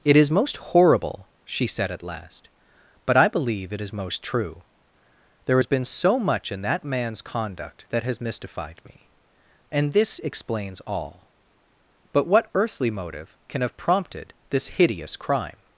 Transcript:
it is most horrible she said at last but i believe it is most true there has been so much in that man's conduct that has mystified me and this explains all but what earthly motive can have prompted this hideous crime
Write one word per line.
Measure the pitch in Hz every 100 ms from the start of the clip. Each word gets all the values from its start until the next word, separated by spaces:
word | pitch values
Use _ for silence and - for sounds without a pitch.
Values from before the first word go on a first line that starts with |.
it | 147
is | 147 143
most | 165 277 -
horrible | - 175 180 113 85 - - _
she | - - 120
said | - 95
at | 87
last | 87 82 85 - _ _ _ _ _ _
but | -
i | 127 160
believe | 170 123 104 95
it | 101
is | 104
most | 104 95 -
true | - 123 92 - _ _ _ _ _ _ _ _
there | - 131
has | 123
been | 131
so | 123 - 180 254
much | 196 110 -
in | 98
that | 101 165
man's | 147 127 120 110
conduct | - 120 110 92 107 - -
that | 120
has | 110 123
mystified | 117 - - - 78 85
me | - - _ _ _ _ _ _ _
and | 147 147
this | 196 214 -
explains | 143 - - 110 98 95
all | - 95 76 - _ _ _ _ _ _ _ _ _
but | 143 156
what | 208 -
earthly | - 226 - 120
motive | 104 87 78 80 _ -
can | 131
have | 123 -
prompted | - 190 180 - - _ _
this | 135 -
hideous | - - 90 71 -
crime | - 139 80 - _